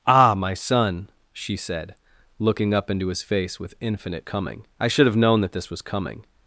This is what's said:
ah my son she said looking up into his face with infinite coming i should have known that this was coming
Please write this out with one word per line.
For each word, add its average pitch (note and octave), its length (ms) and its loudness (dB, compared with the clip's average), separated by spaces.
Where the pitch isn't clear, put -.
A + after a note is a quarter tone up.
ah B2 280 6
my F#2+ 180 -2
son G2+ 560 -2
she - 220 -8
said F2 400 -10
looking G#2+ 340 0
up G2+ 160 0
into F#2+ 180 -2
his F2+ 140 -4
face F#2+ 380 -4
with E2 200 -12
infinite G2+ 480 -8
coming F2+ 420 -8
i A#2+ 80 0
should C#3+ 180 4
have A2 100 2
known A2+ 260 4
that F#2 120 -4
this F2+ 160 -8
was E2+ 120 -10
coming F2 420 -8